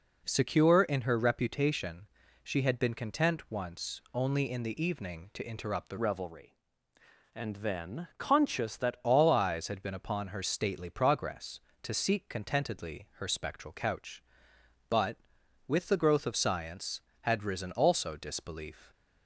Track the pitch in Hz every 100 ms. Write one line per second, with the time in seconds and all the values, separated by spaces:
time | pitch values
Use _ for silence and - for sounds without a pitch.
0 | _ _ - - 127 156 160 175 185 139
1 | 117 117 120 - 120 - 147 147 87 82
2 | 104 _ _ _ - 143 135 123 123 117
3 | 113 - 165 165 - 104 90 87 - -
4 | _ 123 131 139 139 123 113 110 170 180
5 | 95 82 85 - - 113 110 95 - 98
6 | 113 92 90 80 - _ _ _ _ _
7 | - _ _ 117 110 101 107 90 85 123
8 | 170 _ - 285 294 - 113 - 123 -
9 | 117 131 160 123 95 85 - 98 98 95
10 | - 101 98 101 - - 104 82 87 -
11 | 131 147 73 - - - _ _ - 110
12 | - 202 _ 113 104 143 139 101 82 76
13 | - - 98 - 76 - - - 113 92
14 | - - _ _ _ _ _ _ _ -
15 | 101 - _ _ _ _ - 156 - 190
16 | 156 147 123 - 117 90 82 92 - -
17 | _ _ - 113 101 92 90 110 156 175
18 | 85 78 76 - - 78 78 - - _
19 | _ _